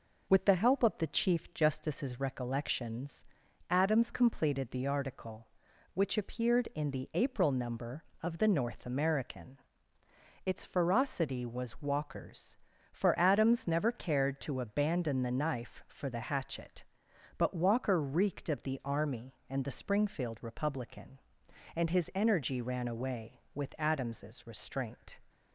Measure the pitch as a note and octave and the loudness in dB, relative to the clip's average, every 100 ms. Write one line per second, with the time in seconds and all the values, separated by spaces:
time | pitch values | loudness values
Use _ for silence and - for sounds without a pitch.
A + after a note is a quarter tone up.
0 | _ _ _ F#3+ - F3+ A3+ C#4 A3+ - | _ _ _ 4 6 4 4 4 2 2
1 | D#3+ - - E3+ - - D#3 - - - | -2 0 2 0 -2 0 0 2 -6 -4
2 | C3+ B2 C3 - B2 C3+ C#3+ - A#2 A2+ | -6 -4 -4 -4 -2 -2 -2 -4 -4 -6
3 | C#3+ - - _ _ _ - F3+ F#3 A3 | -8 -12 -18 _ _ _ 0 2 4 4
4 | A#3 - A#3+ - D3+ C3+ C3 B2+ C3+ C#3+ | 2 4 2 4 0 0 -2 -2 0 0
5 | C3 - A#2 A2 A#2 _ _ _ _ - | -2 -8 -12 -12 -16 _ _ _ _ -2
6 | G3 - - - A#3 A#3+ A#3 - D3 C3 | 0 0 -4 -2 2 2 0 -2 -2 -2
7 | - F3 B3+ - D#3+ C3 A#2+ A#2 A#2 C#3+ | -2 0 0 2 2 2 -2 -4 -6 -8
8 | - - E3+ D#3+ A3 E3+ B2 - B2 B2+ | -12 -6 -6 0 2 4 0 -4 -4 0
9 | D#3 D3+ - F#2 F2+ C3+ _ _ _ _ | 0 0 -4 -10 -14 -16 _ _ _ _
10 | _ _ - - - F#3 - F3+ E3+ G#3 | _ _ -20 -6 -4 -4 -2 0 4 4
11 | C#4 - D3+ B2+ A#2+ A#2+ B2 - C#3+ C#3+ | 2 -2 -2 0 -2 -4 -6 -4 -2 -2
12 | D3 - - - - - - _ _ - | -2 -10 -12 -14 -18 -18 -20 _ _ 0
13 | F#3 - F3+ G3+ A3 A#3 - E3 G#3 - | 2 4 4 6 4 4 2 2 0 -2
14 | - C#3+ C3+ C#3 - C3 A#2 D3 D3 F3 | 0 2 2 -2 -4 -4 -2 0 0 0
15 | D#3+ C3 B2+ B2+ D#3 B2+ A#2 - - - | 0 0 0 0 0 -2 -8 -16 -20 -8
16 | C#3 A#2 A#2 C#3+ C3 - - - - _ | -6 -6 -4 -4 -4 -12 -12 -16 -18 _
17 | _ _ - - E3+ E3 F3+ A#3+ - F3+ | _ _ -20 0 0 4 2 2 2 2
18 | C#3 D3 G3+ - - C#3 - C3+ C#3+ C#3+ | 2 2 2 0 -4 -2 -2 -4 0 0
19 | D3+ A#2 B2+ _ _ C3+ C3 - - G3+ | 0 -2 -6 _ _ -2 -2 -6 -2 0
20 | G#3 - A#2+ A2+ A#2 - D3+ C#3 A#2 - | 0 -2 -4 -4 -8 -2 -2 -2 -8 -10
21 | G2 C3+ _ _ _ - - D#3+ E3+ F3+ | -14 -18 _ _ _ -20 -10 -2 2 2
22 | D#3+ F#3+ A3+ F#3 C3 B2+ A#2 B2+ A#2+ A#2 | 0 0 2 2 0 -2 -2 -2 -2 -2
23 | C3 B2 A2+ - _ - C#3 - D#3 D3+ | -4 -4 -8 -16 _ -6 -6 -2 -2 0
24 | A#2+ A2+ G2 - - - - C#3 A#2+ B2 | -2 -6 -12 -14 -12 -10 -6 -4 -6 -8
25 | - - - _ _ | -14 -14 -20 _ _